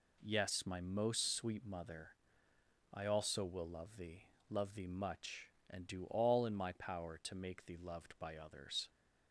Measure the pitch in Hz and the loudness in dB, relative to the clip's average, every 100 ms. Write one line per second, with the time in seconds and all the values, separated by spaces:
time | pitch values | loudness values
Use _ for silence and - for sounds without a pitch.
0 | _ _ 107 107 98 - 98 90 90 101 | _ _ 2 4 4 2 0 -2 0 2
1 | 107 117 - - 117 110 104 90 85 82 | 2 2 0 0 0 -2 -4 -6 -4 -8
2 | 80 - _ _ _ _ _ _ _ 101 | -10 -18 _ _ _ _ _ _ _ -2
3 | 104 104 101 - 92 90 85 82 82 98 | 4 4 4 0 0 -2 -4 -6 -8 -8
4 | 85 85 - - _ 104 101 104 90 90 | -10 -10 -18 -20 _ 0 2 -2 -4 0
5 | 98 82 - - - _ - - 90 92 | -2 -2 -6 -8 -12 _ -12 -10 -6 -6
6 | 90 104 120 123 117 104 92 87 - 87 | 0 6 8 8 6 2 0 -2 -4 -4
7 | 82 80 - 95 92 90 - 85 87 85 | -4 -6 -6 -4 -4 -6 -10 -8 -6 -6
8 | - - 82 78 78 73 69 - - _ | -8 -8 -6 -6 -10 -12 -4 -4 -4 _
9 | _ _ _ | _ _ _